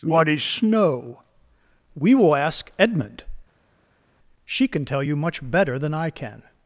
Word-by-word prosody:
"What 160 +1 +3
is 150 -1 +1
snow?" 210 - 0 0.7
"We 185 - +4
will 180 - +5
ask 150 +3 -2
Edmund; 205 +4 0 1.2
she 265 - 0
can 160 - -5
tell 140 +1 -3
you 145 +1 -3
much 160 +1 -4
better 130 0 0
than 150 +2 -4
I 160 +1 -3
can." 155 - -13
160 Hz, 145 wpm, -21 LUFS, 145-195 Hz, 1.2 s, will